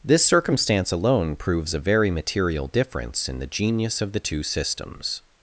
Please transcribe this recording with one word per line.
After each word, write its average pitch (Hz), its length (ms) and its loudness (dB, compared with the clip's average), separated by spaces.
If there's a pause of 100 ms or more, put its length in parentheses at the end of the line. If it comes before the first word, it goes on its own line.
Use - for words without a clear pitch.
This 151 220 4
circumstance 113 680 2
alone 90 420 2
proves 82 380 -2
a 78 60 -2
very 101 300 4
material 82 580 0
difference 67 600 -2
in 65 120 -6
the 67 80 -6
genius 110 540 -2
of 101 120 -4
the 104 80 -2
two 73 220 -4
systems. - 800 -6 (200)